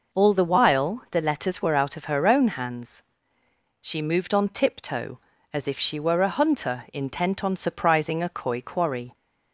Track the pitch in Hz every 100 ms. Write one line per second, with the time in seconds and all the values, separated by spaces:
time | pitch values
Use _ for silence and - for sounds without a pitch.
0 | _ 185 208 190 175 180 226 135 147 240
1 | - 170 156 151 190 - 170 143 143 156
2 | - 143 175 269 240 151 123 120 117 -
3 | _ _ _ _ _ _ _ _ - 160
4 | 151 170 180 202 202 - 277 - - 131
5 | 110 120 _ _ _ 147 143 135 - 151
6 | 156 170 190 - 302 294 127 123 - 143
7 | 135 - 180 190 196 190 - - 175 160
8 | 151 165 170 - 131 120 - - 165 127
9 | 120 _ _ _ _